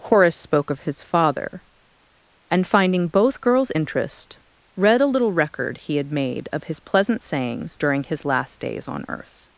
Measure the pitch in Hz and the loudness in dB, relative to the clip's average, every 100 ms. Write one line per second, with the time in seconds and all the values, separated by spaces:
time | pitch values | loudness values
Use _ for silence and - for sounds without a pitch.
0 | - 214 175 - - 147 - 139 - 139 | 4 6 6 2 -2 -2 0 -6 -6 -8
1 | - 170 160 - - - _ _ _ _ | -2 2 2 0 -8 -12 _ _ _ _
2 | _ _ _ _ _ 180 180 202 185 185 | _ _ _ _ _ 0 4 4 4 2
3 | 175 196 240 - 247 254 262 160 151 135 | 2 2 2 0 2 2 2 -2 -2 -2
4 | - - - - _ _ _ - 202 240 | -4 -8 -18 -20 _ _ _ 2 4 4
5 | 277 262 233 170 151 - 131 - - 147 | 4 2 2 2 0 -2 -6 -6 -4 -2
6 | 143 147 135 123 - 160 - 160 - 196 | 0 -2 -2 -4 -6 -8 -6 -10 0 0
7 | 202 226 - 147 123 113 165 - 147 139 | 2 -2 -2 -4 -2 -4 -8 -4 0 0
8 | 139 156 143 127 127 - 127 - - - | -2 -6 -2 -2 -2 -8 -8 -8 -8 -10
9 | - - - - _ | -8 -12 -14 -20 _